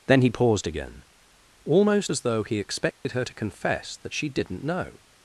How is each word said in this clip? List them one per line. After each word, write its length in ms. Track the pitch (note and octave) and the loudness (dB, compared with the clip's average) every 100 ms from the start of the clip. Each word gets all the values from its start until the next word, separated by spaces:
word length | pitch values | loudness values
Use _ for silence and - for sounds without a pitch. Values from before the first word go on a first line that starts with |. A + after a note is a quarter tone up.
| - | 6
Then 140 | C3+ | 6
he 80 | B2+ | 6
paused 380 | - B2 G#2 - | 4 2 2 0
again, 360 | D2+ C2 - - _ _ _ _ _ | -6 -10 -14 -20 _ _ _ _ _
almost 480 | - E3 G#3 G3+ - | 2 4 4 2 0
as 120 | - | -2
though 220 | B2 A2+ | 0 -2
he 160 | G#2 G#2+ | -2 -4
expected 520 | - - E3 _ A#2 | -4 -4 -4 _ -6
her 120 | B2 | -4
to 100 | B2 | -6
confess 640 | - G#2+ - F3 G2+ - - | -6 -8 -4 -4 -4 -6 -14
that 100 | - | -10
she 160 | - D3+ | -6 -4
didn't 340 | C#3 - F#2 | -4 -4 -6
know. 360 | C#3 F3+ A2+ - _ _ | -6 -6 -8 -12 _ _